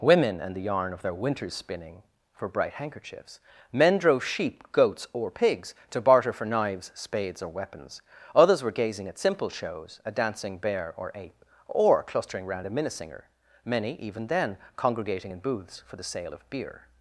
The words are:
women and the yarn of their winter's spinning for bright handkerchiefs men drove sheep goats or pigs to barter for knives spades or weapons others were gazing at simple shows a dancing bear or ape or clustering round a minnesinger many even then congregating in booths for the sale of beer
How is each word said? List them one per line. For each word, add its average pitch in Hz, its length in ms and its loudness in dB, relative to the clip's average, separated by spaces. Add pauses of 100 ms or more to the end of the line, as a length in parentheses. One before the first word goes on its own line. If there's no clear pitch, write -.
women 123 400 6
and 92 140 -8
the 95 60 -6
yarn 92 320 -2
of 90 100 -12
their 92 100 -2
winter's 107 400 -4
spinning 87 480 -12 (320)
for - 140 -8
bright 92 260 -2
handkerchiefs - 680 -14 (320)
men 170 280 6
drove 143 240 6
sheep - 480 -4
goats - 420 4
or 113 160 -4
pigs 120 460 0 (160)
to 127 100 -4
barter 123 320 6
for 110 140 -6
knives 104 480 -2
spades 98 480 -6
or 87 80 -8
weapons 80 520 -10 (320)
others 165 300 8
were 113 80 -2
gazing 101 380 -4
at - 80 -14
simple 98 320 -2
shows 80 560 -10
a 110 60 -6
dancing 107 460 -4
bear 92 380 -4
or 92 180 -8
ape - 300 -16 (240)
or - 340 6
clustering 101 440 -4
round 92 200 -6
a 98 60 -6
minnesinger 113 580 -6 (360)
many 117 320 -2
even 110 320 -10
then 151 280 -2 (200)
congregating 104 560 -2
in 92 80 -10
booths 104 480 -6
for 101 100 -16
the 92 140 -10
sale 85 240 -8
of - 160 -20
beer 113 380 -10 (120)